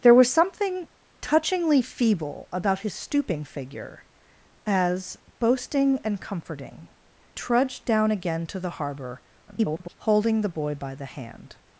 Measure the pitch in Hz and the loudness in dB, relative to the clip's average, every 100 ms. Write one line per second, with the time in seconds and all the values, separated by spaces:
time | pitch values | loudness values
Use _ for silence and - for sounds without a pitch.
0 | 240 240 254 - 381 - 403 370 339 _ | 10 10 8 4 0 0 -4 -4 -10 _
1 | _ _ - 311 - 359 330 285 - - | _ _ 0 0 2 -2 4 2 2 0
2 | 226 180 151 - - 185 196 - 214 - | 0 2 -2 -10 -8 -4 -2 -2 -4 -10
3 | - 294 285 151 147 147 131 117 113 - | -2 -2 0 -6 -6 -10 -10 -12 -12 -16
4 | - _ _ _ _ _ - 190 180 180 | -20 _ _ _ _ _ -2 0 0 -2
5 | - - _ _ 233 254 - 277 277 262 | -6 -16 _ _ 0 2 0 0 2 2
6 | 214 202 - 180 - 147 127 - 165 _ | -2 -6 -6 -8 -8 -10 -10 -16 -20 _
7 | _ _ _ - - 240 254 - - 220 | _ _ _ -14 0 2 2 -2 0 2
8 | 214 208 170 165 165 185 175 - 143 143 | 2 0 -2 -4 -4 -6 -8 -6 -6 -6
9 | 127 123 _ _ - - 185 156 - _ | -10 -12 _ _ -14 -2 -2 -2 -8 _
10 | - 214 214 220 202 165 147 147 139 135 | 2 2 4 0 -2 -4 -4 -4 -8 -10
11 | 135 - 113 - 127 - _ | -12 -10 -12 -14 -20 -20 _